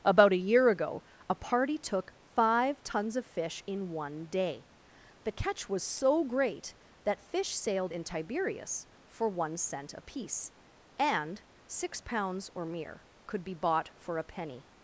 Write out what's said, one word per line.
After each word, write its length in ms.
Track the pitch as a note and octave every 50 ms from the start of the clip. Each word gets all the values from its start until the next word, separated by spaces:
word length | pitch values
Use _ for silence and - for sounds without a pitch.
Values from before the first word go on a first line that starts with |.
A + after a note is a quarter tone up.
| -
About 300 | F#3 F#3 G3+ G#3 G3+ F#3+
a 40 |
year 320 | F#3 F3+ G3 A3+ B3 B3+ A#3+
ago 340 | G3+ D#3 D#3+ D3 - - - - - - -
a 80 | - F#3+
party 420 | - - - B3 A#3+ C4+ C#4 D4+
took 360 | D4+ - - G#3 F#3 - - - - - - -
five 460 | - A3+ A3 A3+ A#3 B3+ C4+ D4 - -
tons 320 | - - G#3+ G#3 A3+ A3
of 100 | B3+ A#3+
fish 360 | - - F3+ E3 E3+ - - -
in 240 | - G3 G3+ G3 F3
one 360 | E3 D#3 D3 C#3+ D3 D#3 E3
day. 420 | D#3 F#3 F#3 F#3 E3+ C3+ A2 - - - - - - - - - - - - -
The 80 | A3
catch 360 | - - - F#4+ G4+ - -
was 160 | - G3 F#3 -
so 400 | - - - C4+ C4 D4 E4 D#4+
great 520 | B3 A#3 C4+ C#4 A3+ D3+ - - - - - - - - - -
that 180 | G#3 G3+ -
fish 340 | - - - F4+ G4 - -
sailed 380 | - - A3+ G3 F#3+ F#3 F3
in 120 | E3 F3 E3
Tiberias 840 | - E3+ D#3+ D#3+ E3 A#3+ E4 F#4+ G3+ C3 - - - - - - - - - -
for 240 | - - - A3+ A3
one 280 | F#3+ F3 D#3+ D#3 D#3+
cent 360 | E3+ - - - C#3 C#3 D3 -
apiece, 580 | - - - - - G3+ - - - - - - - - - - - - - - -
and 420 | C#4 D4+ A3+ E3 D3+ D#3 F#3+ - - - - - -
six 360 | - - - F4+ F4 - -
pounds 480 | - - B3 A3 G3 F#3 F#3 F#3+ F#3+ - -
or 120 | F#3 E3+
mere 400 | E3 E3+ E3+ D3+ - - - - - - - -
could 180 | - - G3 E3
be 100 | F#3+ F#3
bought 380 | D#3 - E3+ D#3+ D#3+ D#3 - -
for 200 | - - - E3+
a 60 | D#3+ D#3+
penny. 440 | - - - E3+ D3+ B2+ A#2+ - - - -